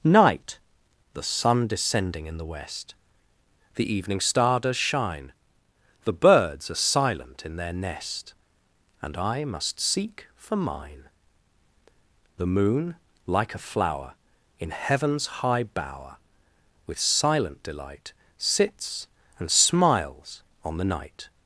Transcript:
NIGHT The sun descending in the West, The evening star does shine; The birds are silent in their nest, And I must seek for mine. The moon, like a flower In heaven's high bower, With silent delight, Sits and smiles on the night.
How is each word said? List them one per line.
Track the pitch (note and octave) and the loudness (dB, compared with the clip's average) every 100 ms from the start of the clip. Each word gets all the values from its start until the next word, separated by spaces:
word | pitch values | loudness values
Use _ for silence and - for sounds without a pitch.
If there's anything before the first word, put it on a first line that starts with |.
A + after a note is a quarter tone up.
NIGHT | D#3 G3+ D#3+ E2+ - - _ _ _ _ _ | 8 8 8 4 -10 -18 _ _ _ _ _
The | - | -10
sun | - - A#2 A#2+ A#2 | -6 0 2 4 2
descending | G#2+ - A2+ F#2 D#2+ | -2 0 0 0 -4
in | D#2+ D#2+ | -8 -8
the | D#2+ | -8
West, | D#2 C#2+ - - - _ _ _ _ _ _ _ | -10 -10 -14 -16 -20 _ _ _ _ _ _ _
The | - - | -4 -2
evening | G#2 F2+ G2 | -2 -2 -2
star | - - B2 B2+ | 0 2 2 2
does | C3 | -2
shine; | B2 - C#3+ G#2+ D2+ C2+ _ _ _ _ _ _ _ | -2 -2 -2 -4 -6 -12 _ _ _ _ _ _ _
The | - | -4
birds | F2 F3+ E3+ E2+ C#2+ - | 6 8 8 6 -6 -8
are | D#2+ | -2
silent | - C#3+ C3+ E2 B1 - | 2 2 2 -2 -8 -14
in | D#2+ | -10
their | E2 E2+ | -8 -6
nest, | F2 F#2+ D#2 - - - _ _ _ _ _ _ _ | -4 -6 -6 -10 -10 -12 _ _ _ _ _ _ _
And | D2 | -10
I | E2 G2 B2+ | -4 -4 -4
must | D3 E2 - - | -6 -6 -6 -4
seek | - - G#3+ - - | -2 -2 -4 -10 -20
for | _ - | _ -6
mine. | G#3+ D3 C#2+ C#2+ C#2+ - _ _ _ _ _ _ _ _ _ _ _ _ - | -2 -2 -6 -12 -18 -20 _ _ _ _ _ _ _ _ _ _ _ _ -4
The | F2+ | 0
moon, | F#2+ G2+ B2+ F3 E3+ _ _ - | 2 4 2 -2 -8 _ _ 0
like | F#2+ - | 0 0
a | - | -6
flower | - G#2+ F2+ C#2+ C2 - _ _ _ _ | -6 0 0 -2 -10 -18 _ _ _ _
In | E2 | -8
heaven's | - - C#3 D3 D3 - | -6 -2 0 0 -2 -6
high | - B2+ B2 | -4 0 0
bower, | A2 F#2+ C#2 C2+ C2+ - _ _ _ _ _ _ - | -2 -6 -8 -12 -16 -20 _ _ _ _ _ _ -12
With | - | -4
silent | - - D3 D3+ F2+ C#2 | 0 2 2 2 0 -6
delight, | - D2 C#2 C#2+ - _ _ _ | -10 -10 -12 -16 -20 _ _ _
Sits | - - G3+ _ - - - _ _ - | -2 2 2 _ -12 -10 -14 _ _ -10
and | F2 | 0
smiles | - - F3 F3 A2+ D2 C2+ - - _ _ | 4 6 6 6 4 0 -10 -20 -20 _ _
on | D#2 D#2+ | -8 -2
the | |
night. | F#2+ - - - - _ | 0 -2 -6 -16 -20 _